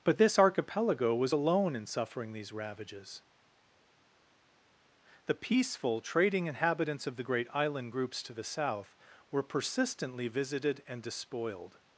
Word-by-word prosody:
But 165 - +4
this 220 -1 +7
archipelago 195 - +4
was 130 +4 +1
alone 165 +2 +3
in 110 -2 -7
suffering 115 0 -5
these 105 -2 -10
ravages. 105 -2 -10 2.0
The - - +2
peaceful 240 - +1
trading 185 - +3
inhabitants 160 -1 0
of 140 -4 -5
the 130 - -6
great 120 -1 0
island 145 -4 -1
groups 130 +1 -3
to 125 - -12
the 110 -1 -8
south 130 -10 -4 0.3
were 140 -1 0
persistently 135 - -2
visited 140 +3 -2
and 125 -3 -10
despoiled. 115 -3 -7
130 Hz, 130 wpm, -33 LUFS, 115-165 Hz, 2.0 s, this